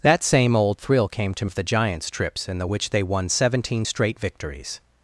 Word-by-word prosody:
That 155 +3 +6
same 125 -5 +5
old 105 -2 +2
thrill 130 -6 +2
came 95 -1 -4
to 100 - -4
of 100 - -6
the 95 - -2
Giants' 100 -3 -1
trips - - -4
in 90 -1 -5
the 90 - -4
Which 105 0 -2
they 105 -2 +1
won 95 -1 -2
seventeen 125 0 +1
straight 110 -1 -1
victories. - - -8
105 Hz, 215 wpm, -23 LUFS, 95-120 Hz, -, That